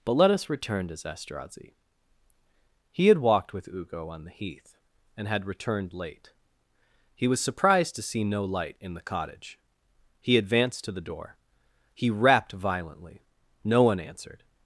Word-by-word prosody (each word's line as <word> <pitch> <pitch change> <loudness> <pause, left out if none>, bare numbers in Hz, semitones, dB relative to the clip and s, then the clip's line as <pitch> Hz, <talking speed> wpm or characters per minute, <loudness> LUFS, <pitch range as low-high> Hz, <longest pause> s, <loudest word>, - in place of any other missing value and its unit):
But 115 - 0
let 190 +9 +7
us 195 -3 -1
return 105 - -4
to 80 - -12
Zastrozzi. 80 - -12 1.2
He 185 - +2
had 215 - +9
walked 110 -6 +2
with 100 - -10
Ugo 85 -3 -11
on 80 -1 -14
the 85 - -17
heath, - - -13 0.4
and 105 -2 -8
had 105 -2 -2
returned 100 -1 -5
late. 90 0 -12 0.8
He 125 - -1
was 130 -1 +2
surprised 175 +5 +3
to 110 - -7
see 110 +1 -3
no 105 -1 -2
light 95 -1 -5
in 95 -2 -12
the 85 - -13
cottage. - - -9 0.6
He 125 0 +4
advanced 120 +3 +1
to 110 - -7
the 95 -2 -9
door 80 - -13 0.6
he 120 - -1
rapped 115 +1 +5
violently 90 -4 -7 0.4
no 120 +3 +5
one 110 -6 +4
answered. 80 - -15
105 Hz, 160 wpm, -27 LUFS, 90-125 Hz, 1.2 s, had